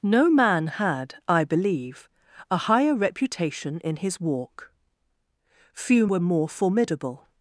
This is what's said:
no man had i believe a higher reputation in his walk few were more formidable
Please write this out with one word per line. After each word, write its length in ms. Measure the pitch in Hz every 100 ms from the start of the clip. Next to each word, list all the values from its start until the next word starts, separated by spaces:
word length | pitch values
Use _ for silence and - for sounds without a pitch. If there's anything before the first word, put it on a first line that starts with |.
no 280 | 202 233 330
man 340 | 302 233 175
had 560 | 160 - 202 135 135 - -
i 160 | 170
believe 640 | 151 160 196 160 127 127 - _ _ - -
a 80 | 185
higher 380 | - 226 294
reputation 840 | 262 196 - 262 - 165 - 147 160
in 160 | 160 156
his 220 | 190 -
walk 540 | 165 131 123 - - _ _ _ _ _ _ _ _ _ _
few 320 | - - 240 214
were 120 | 190
more 300 | 175 165 156
formidable 760 | - 190 208 233 156 131 123 _ _